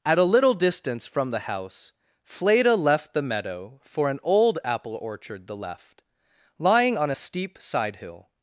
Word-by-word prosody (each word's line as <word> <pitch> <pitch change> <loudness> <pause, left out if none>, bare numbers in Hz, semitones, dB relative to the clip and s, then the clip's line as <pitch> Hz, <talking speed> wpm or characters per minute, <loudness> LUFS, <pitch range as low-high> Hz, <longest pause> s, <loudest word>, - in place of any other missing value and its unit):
At 160 +2 +3
a 180 - +6
little 245 +8 +5
distance 175 - 0
from 140 -3 -3
the 115 -2 -3
house 95 -2 -7 0.3
Fleda 230 +5 +3
left 150 -4 +1
the 150 - 0
meadow 105 -2 -7
for 150 -2 -2
an 135 0 -5
old 215 +7 +3
apple 115 -2 -5
orchard 105 -3 -11
the 105 - -11
left, 95 -4 -13 0.5
lying 235 +7 +4
on 150 -1 -1
a 135 - -2
steep 185 +7 -1
side - - -2
hill. - - -17
150 Hz, 170 wpm, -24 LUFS, 115-185 Hz, 0.5 s, a